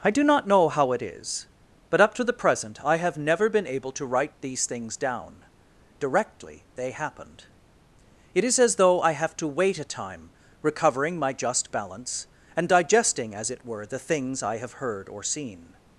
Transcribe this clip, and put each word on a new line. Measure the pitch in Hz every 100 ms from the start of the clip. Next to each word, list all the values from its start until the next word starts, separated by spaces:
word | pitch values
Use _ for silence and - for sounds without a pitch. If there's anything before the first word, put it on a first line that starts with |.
I | 202
do | 220
not | 294 294 196
know | 196 160
how | 143 131
it | 123
is; | 107 - - - - _ _ _ _
but, | 165
up | 214
to | -
the | 240
present, | - 180 123 110 107
I | 139 165
have | 175 156
never | 147 170 214
been | 214 156
able | 131 131
to | -
write | 135 127 151 _
these | 135 127
things | - 120 113 -
down, | 135 117 80 - _ _ _ _ _ _
directly | 139 165 220 _ 78 76 _
they | - 127
happened. | - 151 - - 123 - _ _ _ _ _ _ _ _
It | 180
is | 240 247
as | 240 -
though | 185 180
I | 165
have | 147 160 -
to | 160
wait | 139 190 165
a |
time, | 143 - 98 87 80 _ _ _
recovering | 151 147 160 127 151 175
my | 135
just | 131 120 123 -
balance, | 120 98 95 127 - - _ _ -
and | 170
digesting | 180 170 220 220 - 113
as | 101 113
it | 123 120
were | 107 107
the | 135
things | - 156 131 131
I | 107 110
have | 123 -
heard | 131 101 95
or | 101
seen. | - 156 135 90 85 - _